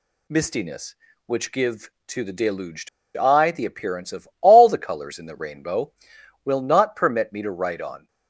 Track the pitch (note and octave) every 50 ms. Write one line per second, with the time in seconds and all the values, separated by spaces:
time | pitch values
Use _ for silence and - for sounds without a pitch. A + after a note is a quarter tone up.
0 | _ _ _ _ _ _ D3+ D#3+ D3+ - - B2+ F#2 D#2+ C#2 - - - - _
1 | _ _ _ _ _ - A#2 A#2 - - - C3+ B2+ B2 A2+ G#2 - - _ _
2 | _ - - C3 A#2 F#2+ F#2+ F2+ A2+ G#2+ G2+ F#2+ F#2+ E2+ D#2+ D#2 - - _ _
3 | _ _ - - A#2+ C3 C#3+ D3+ D#3 E3+ E3+ E3 A#2+ F#2 _ - - F#2+ F2+ F2+
4 | F2+ - G2+ F2 _ - _ _ - F#3 G#3+ A#3 A#3+ A3+ - - - - F2 D2+
5 | C#2+ C#2+ - - E2 E2 D#2 - D#2+ D2+ D2 C#2+ C#2 E2+ F2+ G#2+ C#3+ - _ _
6 | _ _ - - - - _ _ _ C#3 C3+ C3+ C3 C3 D#3 F3+ G#3+ G#3 - -
7 | F3+ D3+ A#2+ A2+ G#2+ - G2+ G#2 G#2 G#2 F#2 E2+ F2+ F2+ F2 D#2+ D#2+ C#2 C2+ C#2+
8 | D2+ _ _ _ _